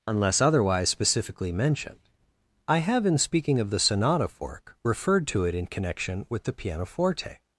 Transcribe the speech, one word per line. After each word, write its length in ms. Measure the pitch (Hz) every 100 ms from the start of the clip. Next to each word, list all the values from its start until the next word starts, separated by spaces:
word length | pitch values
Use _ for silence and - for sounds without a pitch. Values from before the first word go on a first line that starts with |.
| -
Unless 340 | 107 98 -
otherwise 480 | 139 156 98 92 90
specifically 640 | - 104 120 - - 92
mentioned 480 | 87 143 143 - - _ _ _ _ _ _ -
I 100 | 160
have, 260 | 165 247
in 140 | 202 156
speaking 400 | - 170 151 131
of 140 | 101
the 80 | 101
sonata 480 | - 101 117 170 117
fork, 480 | - 73 73 - -
referred 420 | 117 110 - 196 151
to 160 | 101
it 120 | 87 87
in 100 | 90
connection 580 | - 92 - - 92 -
with 140 | 113
the 80 | -
pianoforte. 880 | - 101 80 90 - 185 - - - _